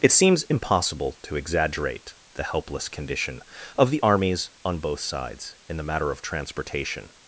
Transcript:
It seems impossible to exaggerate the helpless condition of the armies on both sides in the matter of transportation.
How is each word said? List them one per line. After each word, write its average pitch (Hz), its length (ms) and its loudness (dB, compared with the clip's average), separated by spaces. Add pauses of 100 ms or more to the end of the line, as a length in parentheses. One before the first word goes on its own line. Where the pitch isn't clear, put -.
It 139 100 6
seems 185 320 6
impossible 85 760 0
to - 140 -8
exaggerate 76 800 -2 (200)
the 71 100 -4
helpless - 440 -4
condition - 540 -6 (380)
of 127 100 6
the 147 140 0
armies 95 480 4 (140)
on 87 160 0
both 76 180 -2
sides 62 560 -8 (140)
in 82 80 -6
the 78 80 -4
matter 76 260 -2
of 69 100 -6
transportation. - 880 -6 (180)